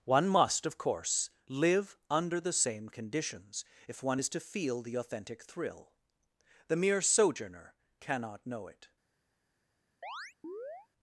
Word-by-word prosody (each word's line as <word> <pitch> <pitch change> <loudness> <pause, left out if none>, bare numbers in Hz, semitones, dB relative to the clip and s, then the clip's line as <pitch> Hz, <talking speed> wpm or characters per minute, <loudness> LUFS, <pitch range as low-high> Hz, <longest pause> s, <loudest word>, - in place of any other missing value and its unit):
One 135 +7 +5
must, 195 0 +5
of - - -4
course, - - 0 0.2
live 180 +9 +2
under 170 +4 +1
the 180 0 -3
same 110 -7 +2
conditions 110 - -6 0.2
if - - -12
one 130 0 0
is 135 0 +1
to 170 - -5
feel 135 - -4
the 120 +1 -10
authentic 120 -5 -7
thrill; - - -9 0.7
the 160 - +2
mere 195 +2 +3
sojourner 95 - +3 0.2
cannot 115 -5 -6
know 120 -1 -8
it. - - -23
135 Hz, 125 wpm, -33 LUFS, 115-175 Hz, 0.7 s, One